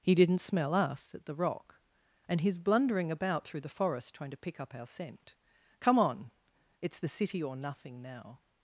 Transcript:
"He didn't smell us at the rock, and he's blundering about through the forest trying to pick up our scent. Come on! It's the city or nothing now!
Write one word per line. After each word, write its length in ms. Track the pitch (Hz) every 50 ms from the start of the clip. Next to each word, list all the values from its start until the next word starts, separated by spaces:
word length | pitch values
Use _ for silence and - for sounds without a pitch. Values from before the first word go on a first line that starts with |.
"He 140 | _ 185 185
didn't 240 | 170 185 170 180 180
smell 340 | - - - 180 147 139 165
us 400 | 196 185 135 135 - - - -
at 120 | - -
the 100 | - 147
rock, 400 | 151 180 160 107 - - - - _ _ _ _ _ _ _ _ _ _
and 140 | - 175 165
he's 160 | 156 202 185
blundering 540 | 175 170 202 208 240 277 262 220 185 175 160
about 360 | 160 151 190 190 175 151 -
through 140 | - - 151
the 80 | 135
forest 460 | 151 - - 196 180 143 120 - - -
trying 160 | - 147 139
to 80 | 135
pick 220 | - - 180 - -
up 140 | 139 - -
our 120 | 123 120
scent. 480 | - - - - - - - _ - - _ _ _ _ _ _ _ _ _
Come 180 | - 247 254
on! 340 | 247 202 147 120 - - 117 _ _ _ _ _ _ _ _ _ _
It's 180 | - 170 - -
the 80 | -
city 340 | 156 - - 214 185 - 180
or 140 | 156 135 131
nothing 460 | 131 139 143 - - - 143 123 123
now! 380 | 123 131 127 120 - 104 127 - _ _ _ _